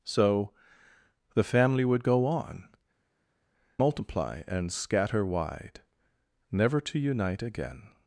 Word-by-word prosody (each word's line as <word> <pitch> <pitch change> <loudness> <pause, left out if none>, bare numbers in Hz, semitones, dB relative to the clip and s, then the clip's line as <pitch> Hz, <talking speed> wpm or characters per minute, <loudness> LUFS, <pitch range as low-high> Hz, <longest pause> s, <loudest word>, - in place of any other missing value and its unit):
So 100 -1 +2 0.8
the - - +4
family 130 +1 +4
would 125 -1 +2
go 125 0 +4
on, 160 +2 -4 1.0
multiply - - -1
and 90 -1 -4
scatter 105 +2 0
wide, 85 -4 -5 0.7
never 115 +9 +3
to 155 +2 -4
unite 115 -9 -1
again. 70 - -9
110 Hz, 105 wpm, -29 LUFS, 95-125 Hz, 1.0 s, the